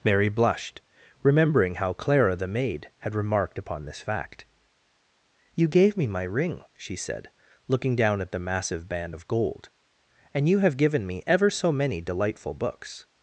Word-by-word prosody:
Mary 100 Hz, -1 st, +4 dB
blushed, 115 Hz, +2 st, 0 dB, 0.4 s
remembering 140 Hz, -, +5 dB
how 90 Hz, 0 st, -2 dB
Clara, 140 Hz, -8 st, +3 dB
the 95 Hz, +1 st, -5 dB
maid, 120 Hz, +6 st, -3 dB
had 110 Hz, -1 st, -6 dB
remarked 105 Hz, -3 st, -1 dB
upon 75 Hz, -, -8 dB
this 75 Hz, -, -12 dB
fact. -, -, -6 dB, 1.1 s
'You 165 Hz, 0 st, +3 dB
gave 185 Hz, +6 st, +6 dB
me 170 Hz, -9 st, 0 dB
my 95 Hz, -3 st, -4 dB
ring,' 140 Hz, -, -3 dB
she -, -, -10 dB
said, -, -, -7 dB, 0.4 s
looking 130 Hz, -1 st, +1 dB
down 105 Hz, -4 st, +3 dB
at 95 Hz, -1 st, -6 dB
the 90 Hz, -, -4 dB
massive 90 Hz, -1 st, -4 dB
band 85 Hz, -1 st, -6 dB
of 85 Hz, +2 st, -15 dB
gold, 115 Hz, 0 st, -2 dB, 0.6 s
'and 145 Hz, +3 st, +1 dB
you 200 Hz, +2 st, +5 dB
have 185 Hz, -9 st, +3 dB
given 150 Hz, -8 st, +2 dB
me 90 Hz, 0 st, -7 dB
ever 200 Hz, +5 st, +5 dB
so 175 Hz, -4 st, +1 dB
many 135 Hz, -10 st, -1 dB
delightful 90 Hz, +5 st, -3 dB
books.' -, -, -7 dB
110 Hz, 170 wpm, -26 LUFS, 90-145 Hz, 1.1 s, gave